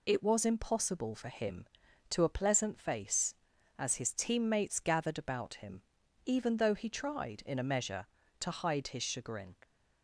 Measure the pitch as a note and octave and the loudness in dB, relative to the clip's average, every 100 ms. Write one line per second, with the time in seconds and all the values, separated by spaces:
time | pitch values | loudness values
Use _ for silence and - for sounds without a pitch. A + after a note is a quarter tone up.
0 | - G#3 G3+ A3 A3+ A3+ - A3 - F3+ | 2 2 4 4 4 2 0 0 0 -2
1 | A2 G#2+ A#2+ - G#2+ F2+ - _ _ _ | -4 -6 -10 -4 -4 -4 -14 _ _ _
2 | _ - E3 - G3+ G#3 G#3+ - - A#2 | _ 4 4 4 4 4 2 -2 -2 -2
3 | G2 - - - _ _ _ - - - | 0 0 0 -6 _ _ _ -6 -2 0
4 | B2+ - - A#3 A3+ G#3+ G3+ - - D#3+ | 0 -2 0 2 4 2 0 0 2 2
5 | D#3 D#3 - B2+ A2 - G#2 F#2 _ _ | 2 -4 -4 -4 -6 -10 -12 -12 _ _
6 | _ _ - B3+ A#3+ A3+ A3 G#3 A3+ - | _ _ 0 2 2 4 4 2 -2 -4
7 | C#4+ D4 B2+ G#2+ - C3+ C3 C3 - F#2+ | -4 -4 -6 -8 -4 -2 0 0 -2 -6
8 | - _ _ _ - E3 F3 D3 - B2 | -8 _ _ _ -6 -2 0 0 -2 -6
9 | - C3 A#2 A2 F#2+ - - _ _ _ | -4 -4 -6 -8 -10 -18 -20 _ _ _